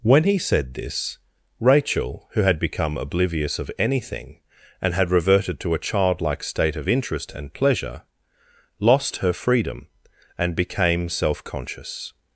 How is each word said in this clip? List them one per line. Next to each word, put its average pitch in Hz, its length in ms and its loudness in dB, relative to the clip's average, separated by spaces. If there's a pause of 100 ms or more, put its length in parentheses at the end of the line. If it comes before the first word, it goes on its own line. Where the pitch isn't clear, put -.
When 135 200 6
he 196 160 2
said 69 340 0
this, - 460 -8 (400)
Rachel, 117 720 0
who 110 100 0
had 92 180 2
become 78 380 -2
oblivious 78 600 -2
of 69 180 -6
anything, 92 600 -4 (420)
and 90 140 0
had 92 160 2
reverted 92 480 4
to 82 160 0
a 80 40 -4
childlike 87 640 0
state 80 340 -2
of 73 120 -4
interest 110 460 -2
and 71 200 -12
pleasure, 113 480 0 (760)
lost 120 380 4
her 90 160 0
freedom 80 540 -2 (520)
and 87 160 0
became 87 520 0
self 78 360 -2
conscious. - 720 -10 (220)